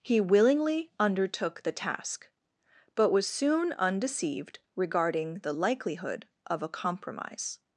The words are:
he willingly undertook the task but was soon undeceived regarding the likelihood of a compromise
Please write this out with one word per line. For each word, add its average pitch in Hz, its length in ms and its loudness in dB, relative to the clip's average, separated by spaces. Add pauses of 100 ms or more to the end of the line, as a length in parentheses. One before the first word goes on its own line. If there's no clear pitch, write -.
he 233 180 2
willingly 285 680 4 (100)
undertook 190 640 0
the - 100 -2
task - 560 -8 (680)
but 214 160 4
was 196 160 4
soon 320 480 0
undeceived 185 880 -2 (140)
regarding 165 680 -2
the 151 120 -6
likelihood 170 760 -4 (200)
of 160 160 -4
a 156 60 -4
compromise - 880 -8 (200)